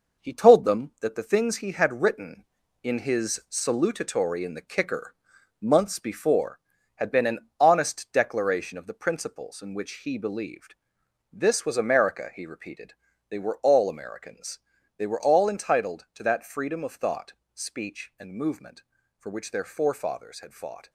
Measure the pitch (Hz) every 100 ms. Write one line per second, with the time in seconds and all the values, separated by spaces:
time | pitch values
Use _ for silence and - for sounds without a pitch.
0 | _ _ - - 226 220 104 104 139 _
1 | 110 - 110 202 233 220 202 175 156 123
2 | 175 214 90 - _ _ _ _ 123 120
3 | 131 123 110 - _ - - 120 190 233
4 | - - 87 87 90 78 _ - 180 71
5 | - _ _ _ _ _ 110 151 196 -
6 | 113 - 156 113 71 - _ _ _ _
7 | 110 131 120 117 _ _ 151 170 143 -
8 | - 135 117 117 98 92 - 90 87 -
9 | - 165 - - - - 101 98 98 -
10 | 147 127 104 104 98 - - - _ _
11 | _ _ _ 95 - - 156 123 110 131
12 | 101 - 62 - 82 78 - - - _
13 | _ _ _ 104 101 - 139 139 98 76
14 | 64 53 - - - - _ _ _ _
15 | 104 113 139 160 202 202 - 139 101 85
16 | _ - 113 117 - - 139 165 190 -
17 | 107 78 - _ _ - - - 104 -
18 | - _ 98 98 156 - - - _ _
19 | _ _ 104 107 - 104 92 - 147 135
20 | 82 64 58 - - - 78 52 -